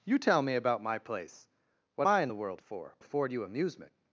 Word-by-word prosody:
You 250 +8 +3
tell 160 - +5
me 135 -2 0
about 120 -2 +1
my 110 +1 -2
'place!' - - -9 0.5
What - - +2
I 200 -1 +7
in 145 - 0
the 115 - -6
world 100 -4 -7
for, - - -13
afford 140 -3 -2
you 125 - -3
amusement? 140 - -5
125 Hz, 220 wpm, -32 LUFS, 110-160 Hz, 0.5 s, I